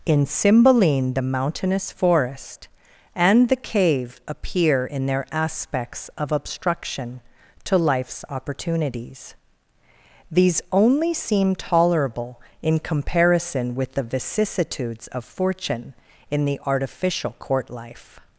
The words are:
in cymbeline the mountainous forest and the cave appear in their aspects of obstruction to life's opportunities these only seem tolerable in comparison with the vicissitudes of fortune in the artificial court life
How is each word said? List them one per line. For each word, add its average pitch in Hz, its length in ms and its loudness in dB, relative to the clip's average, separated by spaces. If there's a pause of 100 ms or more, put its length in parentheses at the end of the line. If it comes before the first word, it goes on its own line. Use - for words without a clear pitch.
in 143 200 4
cymbeline 202 880 4
the 131 80 0
mountainous 139 680 -2
forest 143 760 0 (480)
and 214 340 4
the 262 60 4
cave 151 720 0
appear 151 580 0
in 135 200 -4
their 135 260 -2
aspects - 880 -6
of 147 140 -4
obstruction 139 920 -6 (440)
to 190 120 2
life's 143 520 0
opportunities 135 1040 -6 (960)
these 180 300 4 (100)
only 269 420 2
seem 196 420 0
tolerable 151 840 0 (200)
in 160 180 2
comparison 156 960 0
with 131 180 -4
the 135 100 -2
vicissitudes 127 1040 -4
of - 180 -8
fortune 135 680 -4 (380)
in 147 140 0
the 143 200 -2
artificial 135 720 -2
court 131 320 -2
life 120 500 -16 (180)